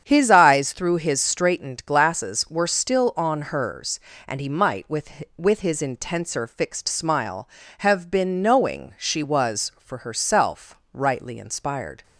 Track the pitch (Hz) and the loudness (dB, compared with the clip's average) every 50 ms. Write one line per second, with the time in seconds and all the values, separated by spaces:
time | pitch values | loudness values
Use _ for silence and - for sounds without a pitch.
0 | _ - 277 294 277 220 208 180 170 147 139 139 139 - - - 185 175 175 170 | _ 4 4 4 6 8 8 10 10 8 8 6 2 -2 -6 -4 -2 0 0 0
1 | 156 170 139 131 - - - - 180 180 180 - - 139 127 - _ - 143 147 | 0 -2 -2 0 -2 -4 -2 0 2 0 0 0 -6 -12 -12 -14 _ 0 4 4
2 | 151 165 170 - - 95 104 - - - 156 165 170 170 - - - - 254 254 | 4 4 2 -2 -8 -6 -6 -6 -6 -4 -2 -2 -2 -2 -2 -4 -2 0 2 2
3 | 247 240 - - 170 160 156 151 147 - - 143 127 101 65 65 - - - - | 2 0 0 -2 -4 -2 -4 -4 -6 -6 -4 -4 -4 -4 -6 -8 -10 -10 -10 -10
4 | _ - - - - - - 135 143 135 143 170 202 175 107 95 - _ 151 151 | _ -20 -20 -20 -12 -10 -8 -8 -6 -4 0 0 0 0 0 -4 -8 _ -6 -6
5 | - - - - 151 _ _ - 170 202 214 - - 175 156 - 156 135 123 - | -6 -10 -18 -18 -18 _ _ -2 0 0 0 2 -2 -4 -2 -2 -4 -6 -6 -8
6 | - - 170 170 170 - - 131 117 113 _ - 160 - - - - - - - | -8 -6 -6 -6 -6 -6 -6 -6 -6 -6 _ -6 -6 -6 -6 -8 -8 -6 -6 -4
7 | 160 160 156 139 113 101 90 95 117 _ - - - - - _ - 202 208 185 | -2 0 0 0 -2 -4 -8 -10 -14 _ -20 -20 -20 -20 -16 _ 2 2 2 2
8 | 170 175 196 190 185 185 185 180 190 220 247 269 196 95 69 69 67 - - _ | -2 -2 -2 0 0 0 -2 0 2 4 4 4 4 0 -4 -8 -14 -18 -16 _
9 | - - - 160 147 139 151 143 127 117 107 98 - - _ _ _ - 131 120 | -6 -6 -4 -4 -2 0 0 0 0 0 -2 -4 -6 -8 _ _ _ -14 -14 -12
10 | - 120 110 - - - 214 202 139 92 - - - - - _ _ _ - 127 | -10 -8 -6 -4 -2 2 4 4 4 2 -2 -8 -16 -20 -20 _ _ _ -8 -2
11 | 135 139 127 - - 123 117 113 101 95 - - - 143 143 135 104 76 67 - | 0 0 0 -2 -6 -12 -14 -14 -12 -12 -12 -8 -6 -6 -6 -6 -8 -10 -12 -16
12 | _ _ _ | _ _ _